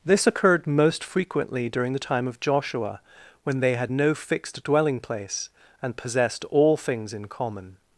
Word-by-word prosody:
This 195 +4 +5
occurred 190 -7 +5
most 150 +1 +3
frequently 145 -9 -2
during 125 +2 -2
the 135 - -2
time 125 -1 -1
of 120 -2 -9
Joshua, 135 -7 -1 0.4
when 140 -2 -2
they 130 -1 +3
had 125 +1 -3
no 145 +4 +2
fixed - - -5
dwelling 150 -4 +2
place, 100 -5 -6 0.3
and 125 -3 -5
possessed 125 -1 -1
all 150 +1 +6
things 110 -6 -5
in 105 -1 -9
common. 100 -5 -8
130 Hz, 165 wpm, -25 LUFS, 120-150 Hz, 0.4 s, all